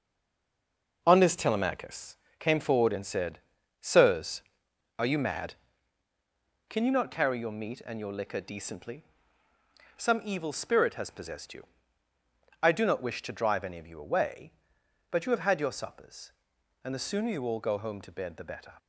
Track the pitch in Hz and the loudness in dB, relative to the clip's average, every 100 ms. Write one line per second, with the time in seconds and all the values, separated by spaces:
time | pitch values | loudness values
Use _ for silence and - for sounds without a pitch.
0 | _ _ _ _ _ _ _ _ _ _ | _ _ _ _ _ _ _ _ _ _
1 | - 185 175 - 143 104 92 - - - | 8 8 8 4 0 2 0 -2 -12 -14
2 | - - _ _ 160 156 151 127 113 101 | -16 -20 _ _ 0 2 4 4 4 2
3 | 101 101 85 85 _ _ _ _ - 185 | -4 -4 -4 -8 _ _ _ _ 6 8
4 | 123 85 - - _ _ _ _ _ - | 8 6 -4 -12 _ _ _ _ _ -6
5 | 123 151 117 82 85 - _ _ _ _ | -2 0 -2 -2 -8 -12 _ _ _ _
6 | _ _ _ _ _ _ _ 220 240 269 | _ _ _ _ _ _ _ -2 2 2
7 | 180 - 143 123 113 107 107 123 - 113 | -2 0 0 0 -4 -6 -8 -8 -10 -8
8 | 104 101 98 104 92 101 - 90 - 139 | -6 -6 -4 -6 -6 -10 -8 -10 -10 -14
9 | _ _ _ _ _ _ _ _ - - | _ _ _ _ _ _ _ _ -20 -6
10 | - 226 214 190 156 - - 233 127 - | 0 0 0 -4 -4 -6 2 4 4 0
11 | 98 - 82 76 - - - _ _ _ | -8 -8 -10 -10 -12 -16 -18 _ _ _
12 | _ _ _ _ _ _ 165 160 220 151 | _ _ _ _ _ _ 2 4 2 2
13 | 123 - - 104 110 98 95 85 80 80 | -2 -6 -10 -2 0 0 -2 -10 -14 -14
14 | 73 175 143 - 156 _ _ _ _ _ | -2 0 0 -4 -18 _ _ _ _ _
15 | _ 170 254 226 175 185 143 - 101 - | _ -4 0 0 2 2 0 -4 -10 -12
16 | - - - _ _ _ _ _ 131 131 | -20 -20 -20 _ _ _ _ _ -8 -8
17 | - 202 233 175 123 113 113 104 110 101 | -4 -4 -2 -4 -4 -2 -2 -2 -4 -8
18 | 92 87 90 85 82 82 - - | -10 -8 -8 -8 -12 -12 -14 -20